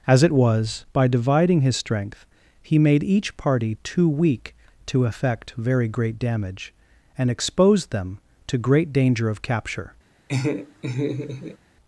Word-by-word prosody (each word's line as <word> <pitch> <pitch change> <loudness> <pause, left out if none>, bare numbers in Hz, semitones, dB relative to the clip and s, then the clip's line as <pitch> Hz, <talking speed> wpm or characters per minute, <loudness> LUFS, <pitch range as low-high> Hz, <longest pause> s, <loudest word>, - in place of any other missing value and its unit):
As 130 +3 +7
it 170 - +6
was, 110 -5 +1
by 135 -2 +4
dividing 145 +7 +3
his 130 -4 +2
strength, 105 -3 -5 0.4
he 155 - +1
made 150 0 +5
each 205 +2 0
party 115 -6 -1
too 175 -2 +1
weak 150 - -1 0.3
to 130 -1 +1
effect 115 +1 -4
very 125 0 0
great 115 0 -4
damage, 110 -5 -5 0.4
and 130 -1 0
exposed 185 - +3
them 100 -1 -7 0.3
to 135 - -1
great 140 +6 +2
danger 125 -4 +2
of 105 -4 -7
capture. - - -5
130 Hz, 130 wpm, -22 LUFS, 110-145 Hz, 0.4 s, As